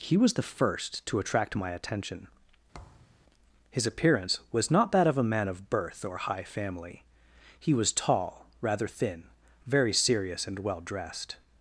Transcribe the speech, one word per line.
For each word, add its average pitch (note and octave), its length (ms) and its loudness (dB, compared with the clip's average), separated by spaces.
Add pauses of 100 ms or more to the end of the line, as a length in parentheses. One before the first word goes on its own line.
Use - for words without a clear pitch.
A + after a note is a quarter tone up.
He - 160 2
was A#3 160 6
the - 160 -2
first - 560 -2
to A2+ 140 -2
attract G#2+ 360 -2
my F#2+ 140 -2
attention. G2 580 -8 (1400)
His A#2 160 -4
appearance A2+ 640 2
was A2+ 200 2
not G3+ 200 4
that F#3 160 6
of C3 120 4
a A#2 100 2
man G#2+ 200 2
of F#2+ 200 -6
birth F#2 340 -2
or F#2 140 -6
high F#2+ 280 -4
family. F#2 600 -8 (560)
He D#3 140 2
was A2 180 2
tall, - 560 0 (140)
rather G#2+ 240 0
thin, F2+ 380 -4 (420)
very B2 260 4
serious, F#2+ 540 0
and G2+ 140 -6
well F#2+ 200 -2
dressed. F2+ 560 -10 (240)